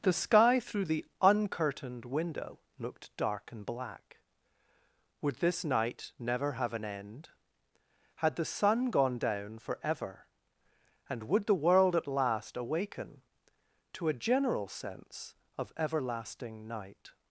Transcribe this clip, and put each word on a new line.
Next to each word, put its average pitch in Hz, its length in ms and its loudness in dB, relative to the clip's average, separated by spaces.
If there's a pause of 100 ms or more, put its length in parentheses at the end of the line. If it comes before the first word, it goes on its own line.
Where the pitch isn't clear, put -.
The 185 100 4
sky 233 460 6
through 202 260 -2
the 156 200 -2 (160)
uncurtained 156 840 2
window 151 520 -4 (220)
looked - 380 -8
dark 104 340 -2
and 110 120 -10
black 120 540 -8 (1040)
would 143 140 0
this 170 280 0
night 123 540 0
never 123 360 -2
have 120 200 -2
an 107 100 -4
end? 104 460 -8 (880)
Had 160 220 0
the 165 80 0
sun 233 440 2
gone 131 300 4
down 110 400 -2
for - 240 -4
ever, 147 420 -4 (840)
and 113 180 -6
would 196 200 0
the 214 80 4
world 180 420 6
at 165 120 0
last 127 500 0
awaken 127 640 -6 (720)
to 170 140 -4
a 156 60 2
general 202 540 0
sense - 680 -12 (240)
of 127 180 -6
everlasting 120 920 -4
night? 104 440 -10 (200)